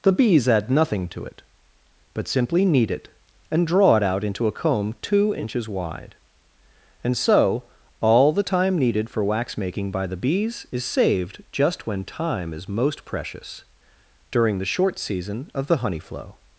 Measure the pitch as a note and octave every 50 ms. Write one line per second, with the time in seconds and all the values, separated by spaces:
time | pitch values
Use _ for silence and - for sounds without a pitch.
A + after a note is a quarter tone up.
0 | - G3 F#3+ G3 B3+ A3 F3+ D3 A2+ B2 A2+ G#2+ G#2 A2+ B2+ D3+ D#3+ - - G2
1 | F2+ F2 - F2+ F#2 - - - _ _ _ _ _ _ _ _ _ _ _ _
2 | _ _ _ A2 G2+ - - C3+ B2 A#2 E3 F3 G3 F#3+ D#3 C3 A#2 - F#2 -
3 | - - _ _ _ _ _ _ _ _ D#3+ E3 F3 D#3 E3+ F#3+ G#3 E3 A#2 G#2+
4 | G#2 F#2+ F#2 G2+ G2+ G#2 G2 - A#2+ A2 - - - E3 C3 G#2+ G2+ G#2 G#2+ _
5 | - - G3+ G3+ G#3 G#3+ - - A#2 A#2 - B2 A2 A2+ G2+ F#2+ F2 D#2+ - -
6 | - - - _ _ _ _ _ _ _ _ _ _ _ _ _ _ _ _ _
7 | - B2 B2 - - - G#3+ E3 A2+ G2 G#2 B2 - _ _ _ _ _ _ _
8 | - A2 A2+ B2 C3+ D3+ D#3 G3 G3 - F#3 F3+ F#3 F#3+ F#3+ E3 C3+ A#2+ G2+ G#2+
9 | A2 - - A2+ G2+ G2+ G#2 A2 A#2+ - - G#2+ G2 F#2 F2+ G#2+ G2+ G2 F#2+ G2
10 | F#2+ F2+ F#2 F2+ A2+ B2+ E3+ G3 G#3+ A3+ A#3 - - _ - B2 - - - C4+
11 | A#3 D#3 G#2+ F#2 F2+ F#2 - - - _ - - C#3 E3 E3+ - - A#2 G2+ F#2+
12 | F#2+ - - - D#3+ E3+ B2+ F#2+ F2 E2+ D#2+ D#2+ F#2 G2 G2 G#2+ B2+ C#3+ - -
13 | _ - - E2 D2 - - - - - - - - _ _ _ _ _ _ _
14 | _ _ _ _ _ _ - A#2+ A#2 A2 G2+ F#2 F#2+ - - - F#3 G3 - -
15 | - - G#2 F2+ F2 G2+ G2+ A#2 D3 - - C3+ C#3 - E3+ A#2 A#2 G#2+ F2+ F2
16 | - - - C#2 A1 - - _ _ _ _